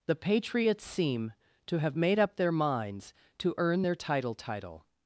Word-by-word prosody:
The 165 - +3
Patriots 215 +4 +1
seem 120 - -2 0.3
to 175 -3 0
have 155 -2 -1
made 170 +5 +3
up 205 -1 +4
their 175 -2 +2
minds 120 - -2 0.3
to 175 -3 +1
earn 175 +2 +2
their 175 -1 +1
title 135 -8 -2
title. 95 -9 -10
165 Hz, 165 wpm, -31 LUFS, 120-185 Hz, 0.3 s, up